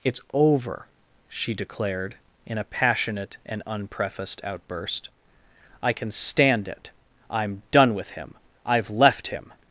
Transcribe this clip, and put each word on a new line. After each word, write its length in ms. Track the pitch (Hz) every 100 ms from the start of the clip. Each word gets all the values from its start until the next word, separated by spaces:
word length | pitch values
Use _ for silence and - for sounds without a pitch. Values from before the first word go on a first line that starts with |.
"It's 180 | 131 - -
over," 540 | 143 151 143 120 - - _ _ _ _
she 240 | - -
declared 600 | 104 101 - 104 92 95 - _ _
in 120 | - 110
a 60 |
passionate 760 | - - 127 113 - 104 98 -
and 160 | - 107 -
unprefaced 760 | 107 98 - 98 - 95 -
outburst. 680 | 98 92 - 87 92 - - _ _ _ _ _ - -
"I 120 | 123
can 180 | 117 113
stand 560 | - - - 135 117 95
it! 240 | - - _ _ _ _
I'm 340 | 110 107 101 -
done 220 | 143 127
with 180 | 104 87
him! 240 | - 69 - _ _
I've 240 | - 120 104
left 380 | 107 135 - -
him!" 240 | 87 - - _